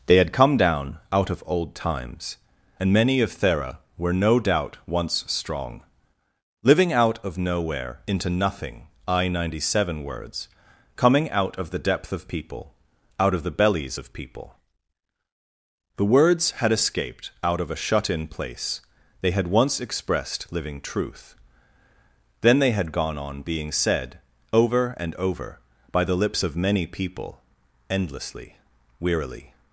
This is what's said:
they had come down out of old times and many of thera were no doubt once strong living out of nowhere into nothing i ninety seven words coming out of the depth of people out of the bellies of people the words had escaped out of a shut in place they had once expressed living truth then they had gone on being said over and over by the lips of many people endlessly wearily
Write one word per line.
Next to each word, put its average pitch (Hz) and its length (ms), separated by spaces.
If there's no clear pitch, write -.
they 90 100
had 87 160
come 139 240
down 78 400
out 98 180
of 85 160
old 85 300
times 65 640
and 95 120
many 123 300
of 110 100
thera 73 460
were 87 160
no 104 260
doubt 87 380
once 85 400
strong 64 560
living 156 300
out 117 300
of 90 160
nowhere 80 680
into 98 240
nothing 87 540
i 92 200
ninety 85 420
seven 87 340
words 58 440
coming 139 360
out 98 260
of 90 140
the 90 80
depth 92 320
of 90 160
people - 480
out 98 140
of 85 80
the 76 160
bellies 90 400
of - 180
people - 440
the 101 100
words 156 520
had 110 160
escaped - 580
out 87 160
of 78 100
a 76 60
shut - 340
in 80 160
place - 540
they 92 100
had 92 160
once 113 320
expressed - 760
living 73 280
truth - 560
then 123 180
they 131 140
had 92 180
gone 78 260
on 69 260
being 78 280
said 71 480
over 120 440
and 82 180
over 85 460
by 90 100
the 90 140
lips 101 260
of 80 140
many 92 300
people 85 540
endlessly 71 680
wearily 73 560